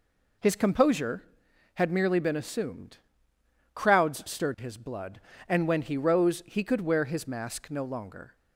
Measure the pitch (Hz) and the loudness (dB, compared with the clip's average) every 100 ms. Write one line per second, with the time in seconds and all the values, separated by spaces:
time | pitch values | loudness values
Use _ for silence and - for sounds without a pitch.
0 | _ _ _ _ 208 190 202 185 294 170 | _ _ _ _ 0 2 0 4 4 4
1 | 120 185 - _ _ _ _ - 175 185 | -2 -6 -12 _ _ _ _ -2 0 2
2 | 190 180 160 151 131 - 160 90 95 - | 2 2 2 -2 -4 -6 -6 -8 -18 -20
3 | _ _ _ _ _ _ _ - 214 196 | _ _ _ _ _ _ _ -2 6 6
4 | 160 135 - - 151 127 127 110 127 113 | 6 -2 -10 -4 -4 -4 -10 -12 -10 -10
5 | 95 107 - - - 175 165 160 151 139 | -10 -14 -20 -20 -2 0 2 0 0 0
6 | 156 175 175 165 - 208 202 247 165 156 | 2 4 4 0 -6 -6 -2 -2 0 0
7 | 139 160 - 120 117 - - 147 131 127 | 0 -4 -6 -8 -8 -10 -8 -8 -6 -8
8 | 98 87 - _ _ | -10 -16 -20 _ _